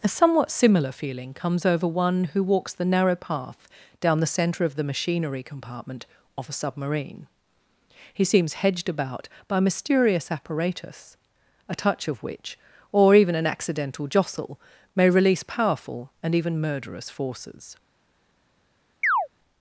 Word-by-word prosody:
A - - +4
somewhat 330 - +4
similar 185 - +4
feeling 130 -1 -9
comes 175 +2 -3
over 180 -1 +2
one 180 +1 0
who 180 +4 -1
walks 190 -1 0
the 180 - -4
narrow 185 0 +3
path 175 - -8 0.3
down 165 -3 +2
the 165 - +2
centre 170 +2 0
of 150 -5 -3
the 155 - -2
machinery 145 -1 -3
compartment 125 -2 -13 0.3
of 135 0 -9
a - - -9
submarine. 145 0 -5 0.9
He 195 - +1
seems 180 -5 +3
hedged 185 -2 -1
about 140 -7 -6 0.2
by 195 -2 0
mysterious 195 - +2
apparatus 165 +3 -6 0.5
a - - -4
touch - - -1
of - - -5
which, - - -10 0.3
or 200 -1 +7
even 205 -4 +7
an 160 0 -1
accidental 150 -3 -4
jostle 190 +5 -1 0.4
may 185 -1 +6
release 190 0 +4
powerful 195 - -3
and 165 +1 -2
even 170 -1 0
murderous 145 -6 -6
forces. 130 -4 -10
170 Hz, 140 wpm, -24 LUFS, 145-185 Hz, 0.9 s, or